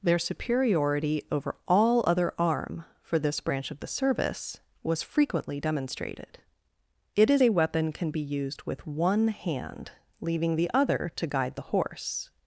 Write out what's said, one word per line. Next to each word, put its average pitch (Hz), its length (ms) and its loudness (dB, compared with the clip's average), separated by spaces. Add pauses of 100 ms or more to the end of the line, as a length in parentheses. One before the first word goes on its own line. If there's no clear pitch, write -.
Their 175 160 4
superiority 156 1120 0
over 143 240 -2 (120)
all 226 400 6
other 175 320 2
arm 165 460 0 (160)
for - 180 -2
this 147 200 -2
branch 135 320 -4
of 143 80 -10
the - 80 -8
service - 720 -2 (240)
was 160 200 -2
frequently 151 560 0
demonstrated. - 800 -6 (760)
It 214 140 6
is 277 140 6
a 247 80 8
weapon 160 420 2
can 160 200 -4
be 156 100 -4
used 143 420 -4
with - 240 -6
one 185 420 2
hand, - 600 -6 (300)
leaving 165 340 0
the 165 180 0
other 226 420 0
to 170 100 -4
guide 135 300 -4
the 139 60 -10
horse. - 680 -6 (160)